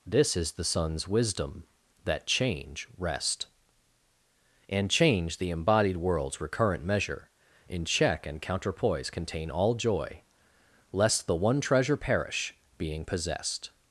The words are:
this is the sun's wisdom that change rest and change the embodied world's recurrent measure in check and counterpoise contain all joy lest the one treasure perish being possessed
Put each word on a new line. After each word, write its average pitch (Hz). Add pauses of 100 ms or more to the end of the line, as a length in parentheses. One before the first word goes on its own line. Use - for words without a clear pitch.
this 123
is 82
the 90
sun's 80
wisdom 95 (400)
that -
change 80 (100)
rest 82 (1200)
and 98
change 95
the 90
embodied 92
world's 82
recurrent 82
measure 92 (380)
in 85
check 98
and 78
counterpoise 92
contain 80
all 98
joy 110 (680)
lest 101
the 92
one 110
treasure 131
perish - (220)
being 78
possessed - (200)